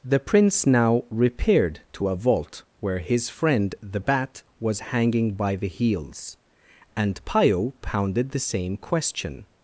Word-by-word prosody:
The 135 +1 +2
prince 205 +2 +4
now 120 -3 +5
repaired 120 +2 +2
to 100 - -3
a 95 - -1
vault 120 +8 -1 0.2
where 95 -2 -3
his 120 +7 -1
friend 125 - 0
the 105 -1 -6
bat 130 +5 -1 0.2
was 110 -2 -2
hanging 115 -3 0
by 100 0 -1
the 100 +1 -4
heels, 95 - -4 0.6
and 105 -3 -2
pio 125 +4 +2
pounded 100 +6 -2
the 140 - -3
same 95 -4 -3
question. 165 +2 -3
115 Hz, 145 wpm, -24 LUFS, 100-125 Hz, 0.6 s, now